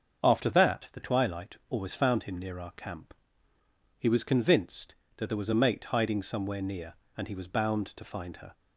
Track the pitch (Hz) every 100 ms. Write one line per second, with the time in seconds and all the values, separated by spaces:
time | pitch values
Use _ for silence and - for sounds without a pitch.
0 | _ _ - 117 113 127 185 92 - -
1 | - 127 117 85 98 - _ 117 95 -
2 | 131 120 107 92 92 90 87 - 104 82
3 | - - _ _ _ _ _ _ _ _
4 | 120 117 - 131 117 147 87 - - -
5 | _ - 110 107 101 107 127 101 - 120
6 | 110 104 - 110 98 101 98 95 80 -
7 | _ - 101 95 90 113 110 107 98 -
8 | - 101 90 - 90 - _